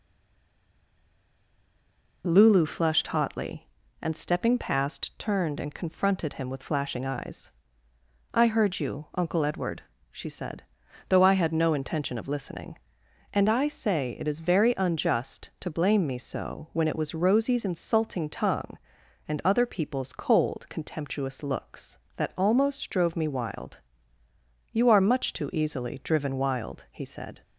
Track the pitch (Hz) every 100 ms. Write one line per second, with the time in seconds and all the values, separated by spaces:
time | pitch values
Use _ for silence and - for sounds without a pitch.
0 | _ _ _ _ _ _ _ _ _ _
1 | _ _ _ _ _ _ _ _ _ _
2 | _ _ 180 170 220 196 156 - 165 156
3 | - 160 147 - - - _ _ _ _
4 | 156 160 - 175 226 247 - 139 139 -
5 | - _ - 202 165 143 151 - 165 -
6 | 196 190 147 - 127 131 - 147 143 123
7 | 135 131 - 170 - _ _ _ _ _
8 | _ _ _ - 233 220 208 - 135 135
9 | 156 - 175 170 147 156 123 - - _
10 | _ - 156 - 127 - _ _ _ -
11 | - 185 185 196 165 160 165 147 135 160
12 | 139 120 120 143 - - - 170 _ _
13 | _ _ _ 202 202 233 294 - 220 165
14 | 127 - 151 151 160 185 233 - 185 160
15 | 175 123 123 - - _ 180 160 185 214
16 | 156 123 - 123 71 - - 160 160 156
17 | 156 160 180 214 226 247 196 170 - 220
18 | 226 185 151 - 208 127 - - _ _
19 | _ _ - 151 180 202 240 - 151 135
20 | 127 - - 208 127 - - - 147 -
21 | 147 - 135 - 143 135 - - - -
22 | _ - 156 - 196 240 277 277 - 185
23 | 170 165 156 135 117 - - - _ _
24 | _ _ _ _ _ _ _ 220 247 208
25 | 190 247 - - 147 156 151 139 123 -
26 | - 160 139 131 135 127 85 - - -
27 | 135 - - - _